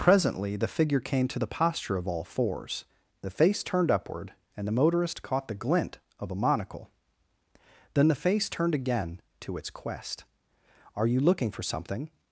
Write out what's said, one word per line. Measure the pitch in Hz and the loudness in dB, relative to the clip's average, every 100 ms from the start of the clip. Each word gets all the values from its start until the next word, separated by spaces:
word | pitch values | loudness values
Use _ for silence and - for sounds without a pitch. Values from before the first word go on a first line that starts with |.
Presently | - 196 165 - 101 | 6 6 4 -2 -4
the | 101 110 | -2 -2
figure | - 156 143 | 0 2 2
came | - 135 127 | 0 0 0
to | 127 | -2
the | 123 | -4
posture | - 165 156 - | 0 0 0 -2
of | 95 90 | -2 0
all | 85 | -4
fours. | 76 - 117 69 53 - - _ _ _ | -4 -2 0 -2 -6 -10 -12 _ _ _
The | 95 | -10
face | - 170 202 | 2 2 2
turned | - 180 165 | -2 0 2
upward, | 101 - 85 92 - _ - | 2 0 -10 -10 -14 _ -6
and | 101 | -2
the | |
motorist | 113 156 175 170 - | 2 2 2 -2 -6
caught | - 135 - | -4 -4 -4
the | 101 | -6
glint | 120 175 110 - _ _ | 0 0 -2 -10 _ _
of | 95 | -8
a | 95 | -2
monocle. | 123 135 95 - - _ _ _ _ _ _ _ _ - _ | 0 0 -2 -10 -14 _ _ _ _ _ _ _ _ -20 _
Then | 139 151 | 4 4
the | 143 | 4
face | 180 208 - | 2 0 -2
turned | - 170 | -2 0
again | 147 127 120 82 87 _ _ | 0 0 0 -2 -8 _ _
to | - 87 | -8 -6
its | - | -8
quest. | - - 101 - - - _ _ _ _ _ - | -10 -10 -10 -10 -14 -16 _ _ _ _ _ -12
"Are | - 117 | 0 2
you | 127 | 4
looking | 147 185 117 | 4 4 0
for | - | -2
something | - - 90 101 156 _ _ | -6 -6 -4 -6 -6 _ _